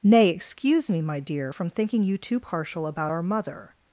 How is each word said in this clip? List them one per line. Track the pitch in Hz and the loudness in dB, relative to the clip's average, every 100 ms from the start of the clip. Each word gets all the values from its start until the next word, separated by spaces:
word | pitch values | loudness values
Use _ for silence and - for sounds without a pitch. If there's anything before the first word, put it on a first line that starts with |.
"Nay, | 202 226 202 | 8 8 6
excuse | 170 - - 269 320 262 | 2 -8 -4 0 2 2
me, | 170 | -2
my | 156 147 | -2 -6
dear, | 139 147 135 | -4 -6 -6
from | - 170 | -6 -6
thinking | - 214 226 | -4 -2 0
you | 196 196 | 0 -2
too | - 240 | -4 -6
partial | - 170 156 170 | -4 -6 -6 -6
about | 156 151 156 | -6 -4 -4
our | 165 | -2
mother. | 175 214 - - 101 _ _ | -2 -2 -4 -12 -20 _ _